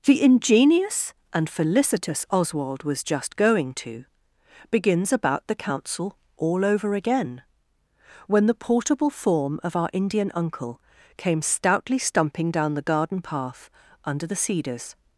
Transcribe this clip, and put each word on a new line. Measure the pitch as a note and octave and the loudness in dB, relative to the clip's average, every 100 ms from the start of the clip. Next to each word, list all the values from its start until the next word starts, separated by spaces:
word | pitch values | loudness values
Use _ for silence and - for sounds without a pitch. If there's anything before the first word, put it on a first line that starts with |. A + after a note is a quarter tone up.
The | - C#4 | 4 6
ingenious | C#4 B3+ - G#3+ C#4+ E4+ G4+ - - - _ | 6 6 6 6 8 4 2 -4 -6 -12 _
and | E3+ D#3 | -2 -2
felicitous | - D#3 G#3+ C#4 G3+ - D3 - | -2 2 2 2 -2 -4 -8 -2
Oswald | F#3+ E3+ D3+ C3+ C3+ | -2 0 -4 -6 -6
was | D3 C#3 | -4 -4
just | - D3 - | -4 -4 -4
going | - G#3+ G#3+ C3 | 0 2 2 -2
to | C3 A#2+ A2+ - _ _ _ _ - - | -8 -12 -14 -16 _ _ _ _ -20 -2
begins | A#3 G3 F3 F#3+ | 0 2 2 2
about | C4 C#3 C#3 | 0 0 -2
the | - | -4
council | - - C#3 - - F#3 - _ _ | -6 -4 -6 -6 -8 -8 -10 _ _
all | E3 F3+ | -2 0
over | G3 G#3 G#3 | 0 0 0
again, | G3+ A3+ C4 C#3+ B2 _ _ _ _ _ _ - - - | -2 0 0 -2 -10 _ _ _ _ _ _ -20 -20 0
when | G#3 G#3+ | 4 4
the | |
portable | A3+ - A#3+ - D4 G3 | 0 0 0 2 0 0
form | - - D#3+ C#3 D3+ | 0 0 0 0 -4
of | F3 | -4
our | F3 E3 | -2 -2
Indian | F#3+ G3 G#3+ G3 F3 | -2 -2 -2 -2 -2
uncle | E3 - A#2+ A#2+ _ _ _ - | -4 -6 -10 -12 _ _ _ -6
came | F#3+ D#3+ | -2 -2
stoutly | D3 - F#3 F#3+ - B3+ | -2 -2 0 0 0 -4
stumping | - - D#3 - E3 | 0 0 0 -2 -2
down | E3 D3+ | 0 -2
the | D3 | -2
garden | C#3 D#3 D#3+ F#3+ | 0 0 0 -6
path | - D3 B2+ - - _ _ _ | -6 -6 -6 -10 -20 _ _ _
under | - C#3+ | -8 -6
the | E3 G3 | -6 -6
cedars. | - F#3 C#3+ A#2+ - - _ | -2 -4 -4 -8 -12 -20 _